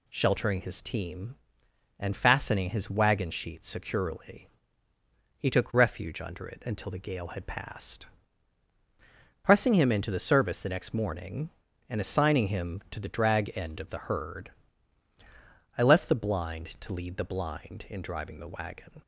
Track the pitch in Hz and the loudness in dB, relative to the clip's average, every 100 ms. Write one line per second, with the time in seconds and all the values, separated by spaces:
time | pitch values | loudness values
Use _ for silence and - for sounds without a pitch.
0 | _ - 104 98 110 95 92 - - 113 | _ 0 2 4 0 -2 -2 -4 -2 -4
1 | 87 92 104 135 _ _ _ _ _ _ | -4 -6 -10 -12 _ _ _ _ _ _
2 | 101 - 123 135 - 101 90 104 - 101 | -4 2 4 6 4 2 0 -4 -2 2
3 | 107 104 87 - - - - 95 - 107 | 4 4 -2 -6 -8 -10 -8 -8 -4 -2
4 | 90 78 - - - _ _ _ _ _ | -2 -6 -14 -18 -20 _ _ _ _ _
5 | _ _ _ _ 139 127 117 120 120 - | _ _ _ _ 2 2 2 4 4 4
6 | 87 - 85 85 90 87 123 104 - 95 | -8 -8 -10 -10 -12 -10 -6 -6 -6 -8
7 | 101 90 87 - - - - - - - | -8 -8 -6 -8 -8 -8 -8 -10 -8 -10
8 | - _ _ _ _ _ _ _ _ _ | -12 _ _ _ _ _ _ _ _ _
9 | - - - _ - 202 254 202 131 107 | -20 -20 -20 _ 6 6 8 6 6 4
10 | 101 92 - 143 95 82 98 92 - 110 | 0 -2 4 4 4 -2 -4 -4 -4 -2
11 | 101 82 92 104 160 _ _ _ _ 113 | -2 -4 -8 -6 -8 _ _ _ _ -2
12 | 98 - 151 147 101 98 87 90 - - | 2 4 6 4 2 0 -4 -8 -10 -8
13 | 101 - 110 107 104 - 82 78 78 - | -6 0 4 4 0 -6 -8 -8 -8 -10
14 | - 90 78 92 - _ _ _ _ _ | -4 -4 -4 -12 -16 _ _ _ _ _
15 | _ _ - - - - _ - 123 165 | _ _ -20 -20 -20 -20 _ 2 6 6
16 | - 127 104 95 82 82 85 - - 90 | 6 0 2 -2 -2 -8 -10 -12 -8 -6
17 | 90 92 92 92 82 76 - 98 - 98 | -6 -6 -4 -4 -4 -8 -12 -14 -10 -10
18 | 85 80 78 76 82 - 85 85 - 151 | -6 -8 -8 -12 -12 -10 -10 -12 -18 -20